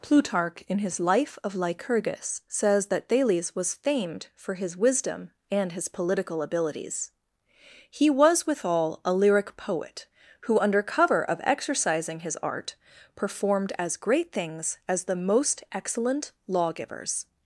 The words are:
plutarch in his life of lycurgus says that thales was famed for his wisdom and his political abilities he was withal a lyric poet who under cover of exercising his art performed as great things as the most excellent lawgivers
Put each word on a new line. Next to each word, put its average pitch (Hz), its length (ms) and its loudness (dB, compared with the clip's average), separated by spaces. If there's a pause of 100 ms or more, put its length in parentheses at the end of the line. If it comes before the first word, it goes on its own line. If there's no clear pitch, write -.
plutarch 196 640 2
in 196 120 -2
his 202 200 -4
life 190 440 2
of 196 100 -6
lycurgus 190 920 -2
says 202 400 2
that - 200 -2
thales 220 480 2
was 180 200 -2
famed 196 600 -4
for - 200 -8
his 180 200 -6
wisdom 185 540 0 (220)
and 196 220 0
his 170 160 -8
political 180 520 -2
abilities - 720 -4 (760)
he - 220 4
was 302 380 4
withal 170 580 -2
a 185 80 2
lyric 202 440 4
poet - 500 -6 (380)
who 214 120 2
under 202 240 4
cover 202 420 2
of - 200 -2
exercising 165 800 -2
his 165 160 -6
art - 380 -6 (400)
performed 196 600 -2
as 175 180 -4
great 302 360 0
things 160 560 -6
as 185 160 0
the 190 120 -2
most 202 560 0
excellent 240 600 -4 (160)
lawgivers - 800 -4 (180)